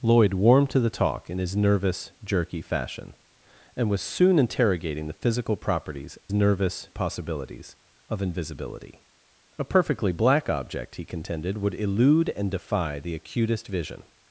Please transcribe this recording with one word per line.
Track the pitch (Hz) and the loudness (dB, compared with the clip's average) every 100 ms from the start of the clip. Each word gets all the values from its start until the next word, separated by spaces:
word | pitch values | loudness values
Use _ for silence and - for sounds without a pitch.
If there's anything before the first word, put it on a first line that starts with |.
Lloyd | 113 117 101 | 6 6 6
warmed | 92 107 131 139 | 4 6 6 4
to | 135 | 2
the | 117 | 0
talk | - 87 57 - | 0 -2 -2 -6
in | 92 | -4
his | 87 | -2
nervous, | 98 104 101 95 90 - _ | 2 2 4 0 -4 -10 _
jerky | 107 95 82 82 | -2 -2 -2 -6
fashion, | - 78 64 - 50 - _ _ _ _ _ | -4 -4 -4 -10 -14 -20 _ _ _ _ _
and | - 113 | -4 -2
was | 101 | -2
soon | - - 180 180 | -4 2 4 6
interrogating | 123 - 113 90 82 76 78 | 2 2 2 2 -2 -4 -6
the | |
physical | - 120 117 - | -2 -2 -2 -2
properties | 104 - 87 - 69 73 - - | -4 -2 -2 -4 -10 -12 -16 -4
nervous | 104 101 95 92 - - | 2 4 4 0 -2 -14
possibilities | - 90 - 80 76 65 - 69 - _ _ _ | -6 -4 -4 -6 -6 -6 -12 -16 -20 _ _ _
of | 104 | -4
invisibility. | 95 87 78 73 65 53 - - _ _ _ _ _ - | -2 -2 -6 -6 -8 -10 -14 -20 _ _ _ _ _ -10
A | |
perfectly | 143 190 165 127 101 | 0 2 2 0 0
black | 85 113 147 - | 2 2 2 0
object, | 76 64 69 58 - | -4 -4 -8 -8 -12
he | |
contended, | 82 82 80 80 85 101 | -8 -8 -6 -4 -4 -2
would | 98 95 | -2 -2
elude | 101 101 131 160 165 | -2 4 4 4 2
and | - 101 | -2 -4
defy | 90 - 101 80 73 | -4 -2 -2 -2 -4
the | 85 | -6
acutest | 80 - 117 113 113 - | -8 -6 -2 0 -2 -2
vision. | 95 78 - - _ _ | -4 -4 -10 -18 _ _